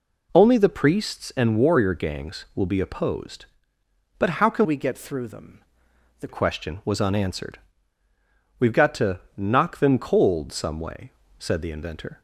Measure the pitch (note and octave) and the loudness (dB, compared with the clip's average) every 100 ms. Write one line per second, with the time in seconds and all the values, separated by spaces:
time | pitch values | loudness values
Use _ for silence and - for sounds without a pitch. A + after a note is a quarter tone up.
0 | _ _ _ E3+ A3 B3 G3 - C#3+ G#2+ | _ _ _ 6 6 6 4 4 2 2
1 | - - - - A#2 A2 C#3+ D#3+ G2 F2 | -4 -12 -8 0 2 4 4 4 2 0
2 | E2+ D2 D#2 - - - F#2 F#2+ F#2 - | -4 -6 -10 -12 -12 -4 -2 0 -4 -4
3 | D#3 D2 - - - _ _ _ _ _ | -4 -4 -8 -18 -20 _ _ _ _ _
4 | _ _ G3+ D3+ A3 A3+ G3 C#3 C3 A#2+ | _ _ -4 2 0 2 0 0 -2 -6
5 | - C#3 A#2+ G#2 - G#2 _ _ _ _ | -8 -8 -8 -12 -20 -20 _ _ _ _
6 | _ _ C#3 - F2 - - F2 - G2+ | _ _ -14 -2 -2 -2 -10 -8 -4 0
7 | G2+ G2+ F#2+ - - - _ _ _ _ | 0 0 -2 -4 -12 -14 _ _ _ _
8 | _ _ _ _ _ _ B2 C3+ D3+ - | _ _ _ _ _ _ 2 4 2 2
9 | G#2+ F2+ _ - G2 B2+ F3 - C#3+ B2+ | -2 -2 _ -6 0 2 0 2 2 2
10 | - G3 B2 E2 C#2+ - E2 D#2 D#2+ - | 2 2 4 2 -6 -8 -8 -6 -8 -10
11 | B2 _ _ _ - F2 E2 D#2 E2 D#2 | -18 _ _ _ -4 -4 -4 -8 -10 -10
12 | - - | -14 -14